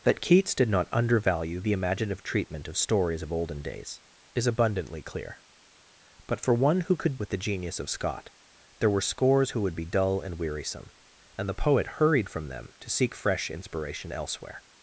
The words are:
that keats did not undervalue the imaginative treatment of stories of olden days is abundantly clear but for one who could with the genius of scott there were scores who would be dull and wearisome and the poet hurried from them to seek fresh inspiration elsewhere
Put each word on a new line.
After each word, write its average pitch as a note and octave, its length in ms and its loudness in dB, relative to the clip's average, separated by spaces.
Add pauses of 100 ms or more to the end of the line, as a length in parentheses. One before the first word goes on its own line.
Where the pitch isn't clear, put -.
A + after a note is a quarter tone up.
that - 180 2
keats - 340 6
did B2 120 4
not G2 240 2
undervalue F#2 680 2
the G#2 120 2
imaginative G2 500 -2
treatment D#2+ 440 -4
of D#2+ 100 -6
stories E2+ 440 2
of D#2 100 -6
olden D#2+ 300 -2
days C2 400 -10 (320)
is A#2+ 140 0
abundantly G#2+ 560 0
clear - 400 -10 (840)
but A#2 140 -2
for B2 160 4
one D3 260 2
who F3 140 2
could C#3 240 -2
with G#2 120 -6
the G#2 60 0
genius F#2 440 -4
of C#2+ 100 -6
scott - 400 -4 (480)
there A2 120 4
were G2 100 4
scores C3+ 500 2
who A#2 120 -2
would F2+ 120 0
be E2 100 -4
dull F#2+ 360 2
and F2 180 -8
wearisome D2+ 540 -6 (440)
and G2+ 120 -4
the G2 120 -4
poet C3+ 380 2
hurried D3+ 300 4
from D#2 180 -8
them A#1+ 320 -12
to - 120 -14
seek - 260 0
fresh - 340 -2
inspiration D#2 640 -8
elsewhere - 500 -8 (200)